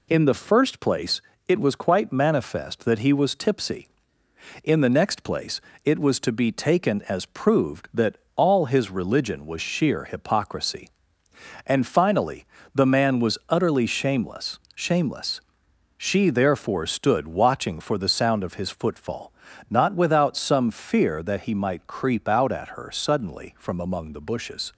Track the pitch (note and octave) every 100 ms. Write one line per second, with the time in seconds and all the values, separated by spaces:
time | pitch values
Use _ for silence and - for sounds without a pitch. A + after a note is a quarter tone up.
0 | _ E3 D3 A#2+ - A3 C4 - A#2 F2+
1 | E2+ - _ _ - F3 C#3+ - - F#3
2 | A3 C3+ D3 D3+ - E2 C#2+ - - A2+
3 | C3+ C#3+ C#3+ - - G#3 - - - _
4 | _ _ _ _ - - - D#3 B2+ C3
5 | G3 - - D2+ - - - - - D#3+
6 | D3 B2 - A2 A#2 - C#3+ F3 C3 G2+
7 | - F#2+ - - G#3 G#3+ D#2+ E2 - A2
8 | A2 - _ - E3 G3 C3+ C3+ G2+ F#2
9 | F2+ C3+ A2+ D2 D2+ E2 - - D#3 E2+
10 | C2+ - - A2 G2+ - - - - _
11 | _ _ _ - - - - C3+ A#2+ -
12 | F#3+ F3+ D#2+ C2 - - - C#3 C3 C3+
13 | C#3 B2+ A2+ - - E3 F3 C#3 A#2 -
14 | C3+ C3+ F#2+ - - - _ - - F3
15 | C#3+ - - - _ _ _ _ _ _
16 | - G3 F#3+ A#2+ C#3 C3+ - F#2 D#2+ -
17 | C#3+ G2+ D#2 E2+ A#2+ C3 A2+ D#2+ - G#2
18 | F#2 - A#2 A2 F2+ - F#2 - A2+ -
19 | - C#2 - _ - - - A2 E3 F3
20 | F3 D3+ C#3+ - - C#3 A#2+ - - A#3
21 | B2+ D#2 E2+ G2 - G2+ G2 F2 - -
22 | C3+ A2+ - A2 C3 E2 - - A#2+ -
23 | - D3 F#2+ - - _ - F2 F2 F2+
24 | D#2+ D2 D#2 A#2+ - - -